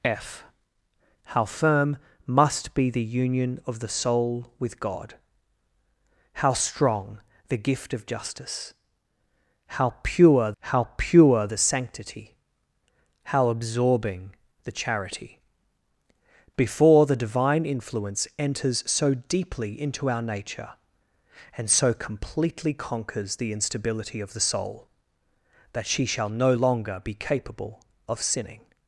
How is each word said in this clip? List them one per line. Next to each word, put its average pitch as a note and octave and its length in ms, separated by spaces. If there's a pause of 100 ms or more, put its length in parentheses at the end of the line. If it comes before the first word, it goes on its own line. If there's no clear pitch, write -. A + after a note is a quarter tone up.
f - 420 (800)
How A2+ 200
firm D3 520 (280)
must C#3+ 480
be C3 160
the A#2+ 140
union B2+ 640
of A2+ 140
the A#2 100
soul A#2+ 680
with A#2+ 220
God, - 360 (1160)
how C#3 200
strong G#2+ 680 (280)
the C3+ 80
gift B2 360
of A2+ 120
justice, - 680 (920)
how - 340
pure C3+ 600
how - 340
pure C3 520
the G2+ 120
sanctity, - 800 (880)
how C3 260
absorbing A2+ 880 (280)
the A#2+ 80
charity, - 680 (1160)
before D3+ 500
the C#3 100
divine B2+ 500
influence A2 600 (100)
enters C3+ 480
so C#3+ 280
deeply B2 640
into C#3+ 280
our A#2 140
nature, G#2+ 480 (880)
and A2+ 120
so B2+ 220
completely D3+ 800
conquers A2 640
the A2+ 160
instability A2 680
of G2+ 140
the A2 60
soul, G2+ 480 (840)
that A2+ 120
she - 200
shall G#2+ 240
no B2+ 240
longer A#2 520
be G#2+ 120
capable - 680 (260)
of A2+ 140
sinning. A2 380 (280)